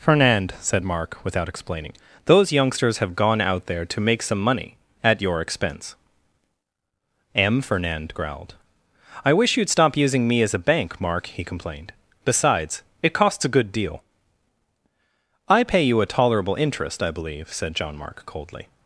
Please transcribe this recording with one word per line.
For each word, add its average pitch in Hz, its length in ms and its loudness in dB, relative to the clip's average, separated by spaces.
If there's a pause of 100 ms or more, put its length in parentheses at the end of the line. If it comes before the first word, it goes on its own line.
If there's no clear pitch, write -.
"Fernand," 127 580 4
said - 240 -2
Mark, 85 440 -4
without 90 240 -2
explaining, - 420 -10 (320)
"those 180 300 4
youngsters 131 460 0
have 90 160 -2
gone 107 260 2
out 92 240 0
there 85 180 -4
to - 160 -6
make 113 220 2
some 101 180 -2
money 110 380 -2 (260)
at 110 180 4
your 87 200 -2
expense." - 540 -6 (1400)
M. 107 260 2
Fernand 85 540 -4
growled. 78 440 -10 (680)
"I 139 80 6
wish 233 240 2
you'd 208 140 0
stop 160 260 4
using 131 300 2
me 120 160 4
as 107 100 0
a 104 60 -2
bank, 143 420 -2
Mark," 87 240 -2
he - 180 -10
complained. 82 500 -12 (320)
"Besides, 107 580 0 (180)
it 160 140 0
costs - 280 2
a 143 60 -2
good 117 220 2
deal." 98 320 -4 (1500)
"I 220 140 4
pay 196 180 2
you 120 200 4
a 98 100 0
tolerable 110 420 2
interest, 123 480 -4
I 90 80 0
believe," 78 420 -8
said 80 220 -6
John 76 240 -6
Mark - 300 -14
coldly. - 400 -14 (200)